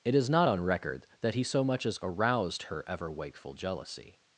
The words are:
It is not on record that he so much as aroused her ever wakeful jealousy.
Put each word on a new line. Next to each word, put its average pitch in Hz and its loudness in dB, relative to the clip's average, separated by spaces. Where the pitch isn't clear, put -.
It 123 2
is 135 4
not 165 6
on 98 2
record 82 0
that 113 0
he 127 0
so 135 2
much 131 0
as 107 -2
aroused 98 0
her 78 -8
ever 87 -6
wakeful 73 -10
jealousy. - -8